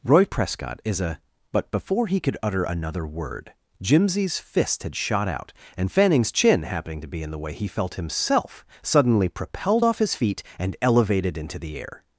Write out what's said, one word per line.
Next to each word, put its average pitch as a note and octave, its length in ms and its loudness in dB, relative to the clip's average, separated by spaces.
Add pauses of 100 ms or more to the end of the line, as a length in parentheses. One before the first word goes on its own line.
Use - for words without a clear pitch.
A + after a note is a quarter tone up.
Roy D#3+ 220 6
Prescott - 580 -4
is F#2+ 180 -2
a" E2 180 -2 (320)
But - 200 -2
before G#3 360 0
he F3+ 120 0
could - 240 -2
utter F#2+ 200 0
another E2 420 -4
word D2+ 480 -8 (280)
Jimsy's F3+ 580 2
fist - 440 -4
had E2 120 -8
shot G2+ 320 -2
out, - 260 -6 (240)
and F#2 140 0
Fanning's F3+ 400 4
chin D3 320 4
happening D#2+ 380 -6
to D#2 60 -10
be D#2 160 -6
in D#2 80 -6
the D#2 60 -8
way D#2 160 -6
he G2 140 -6
felt F#2 280 -4
himself - 720 -4 (160)
suddenly A#2 480 4
propelled - 560 -2
off A3+ 160 0
his A3 160 0
feet - 300 -2 (160)
and F#2 220 -4
elevated G2+ 560 2
into D#2 220 -8
the D2+ 200 -8
air. - 260 -14 (140)